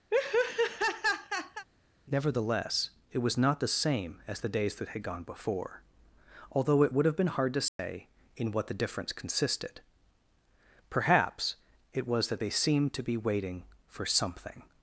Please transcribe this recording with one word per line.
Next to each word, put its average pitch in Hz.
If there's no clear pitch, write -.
Nevertheless 120
it 135
was 120
not 139
the 123
same 107
as 104
the 117
days 104
that -
had 104
gone 87
before, -
although 143
it 143
would 139
have 156
been 185
hard 131
to 135
say 90
in 117
what 107
the 104
difference 98
consisted. -
Perhaps 131
it 127
was 117
that 107
they 104
seemed 143
to 131
be 117
waiting 101
for -
something. -